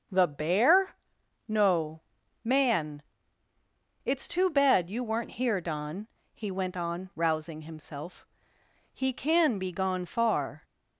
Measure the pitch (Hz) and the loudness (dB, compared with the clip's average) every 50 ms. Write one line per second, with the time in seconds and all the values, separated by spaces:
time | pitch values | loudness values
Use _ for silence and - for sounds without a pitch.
0 | _ _ 190 185 185 160 143 - 151 160 180 202 233 285 349 392 381 - - _ | _ _ 2 2 2 2 0 -4 -2 0 2 4 4 6 4 4 2 -2 -10 _
1 | _ _ _ _ _ _ _ _ _ - 214 214 208 196 180 165 156 156 160 160 | _ _ _ _ _ _ _ _ _ -2 2 4 4 4 4 2 0 -2 -6 -12
2 | _ _ _ _ _ _ _ _ _ 220 254 277 269 254 214 170 151 151 147 147 | _ _ _ _ _ _ _ _ _ 0 2 2 4 2 2 0 0 -4 -8 -10
3 | _ _ _ _ _ _ _ _ _ _ _ _ _ _ _ _ _ _ _ _ | _ _ _ _ _ _ _ _ _ _ _ _ _ _ _ _ _ _ _ _
4 | _ - 277 262 - - - 349 381 370 269 277 277 277 247 185 170 170 196 247 | _ -2 -2 -2 -4 -4 0 2 2 2 4 4 4 6 4 4 2 -2 -4 -4
5 | 247 214 220 226 - - - - 254 247 214 185 165 175 156 151 151 147 156 196 | -2 -2 -2 -2 -4 -6 -6 -2 0 0 0 0 -2 -2 -4 -4 -4 -4 -6 -6
6 | 214 _ _ _ _ _ _ _ 220 202 185 190 185 185 - 185 170 170 170 175 | -8 _ _ _ _ _ _ _ -6 -4 -2 -2 -2 -2 -2 -4 -2 -2 -2 -4
7 | 185 185 _ 156 170 165 160 156 151 - 156 156 151 160 160 160 - - 156 143 | -6 -10 _ 0 0 2 2 0 -2 -8 -8 -8 -8 -8 -10 -10 -10 -8 -8 -8
8 | 156 180 - - - _ _ _ _ _ _ _ _ _ _ _ _ _ _ - | -8 -8 -12 -16 -20 _ _ _ _ _ _ _ _ _ _ _ _ _ _ -4
9 | 262 262 247 - - 294 320 349 339 285 226 190 185 185 170 190 190 190 185 185 | -2 -2 -2 -2 -2 0 2 4 4 2 2 0 -4 -4 -2 -2 -2 0 0 -2
10 | 180 - - 233 233 233 190 147 139 120 131 156 _ _ _ _ _ _ _ | -4 -4 0 0 2 2 2 0 -2 -4 -6 -12 _ _ _ _ _ _ _